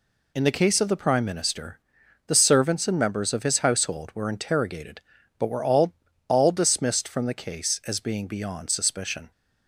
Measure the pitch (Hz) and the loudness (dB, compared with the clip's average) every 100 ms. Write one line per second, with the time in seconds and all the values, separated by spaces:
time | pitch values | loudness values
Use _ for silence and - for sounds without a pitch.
0 | _ _ _ 135 139 - 185 - 202 190 | _ _ _ 0 0 4 2 2 0 0
1 | - 127 113 85 - - 78 - _ _ | 2 2 0 -4 -6 -6 -10 -16 _ _
2 | _ _ _ 160 - 139 135 165 - 180 | _ _ _ 2 6 6 6 0 0 0
3 | 110 104 101 113 143 - 135 120 - 78 | 0 0 -2 -2 -2 2 2 2 0 -4
4 | 78 113 107 107 - 160 104 85 73 - | -8 -6 -6 -6 -2 -2 -2 -6 -12 -18
5 | _ _ _ _ 113 120 135 135 170 _ | _ _ _ _ -4 -2 2 4 4 _
6 | _ _ _ 127 147 175 170 - 127 - | _ _ _ 4 4 4 0 2 0 -2
7 | - 131 123 123 - 139 - - - 104 | -4 -4 -4 -6 -10 -8 -6 -4 -4 -6
8 | 113 104 98 101 101 87 82 - - 95 | -4 -6 -6 -6 -6 -8 -6 -2 -2 -4
9 | 92 - 82 _ _ _ | -8 -10 -12 _ _ _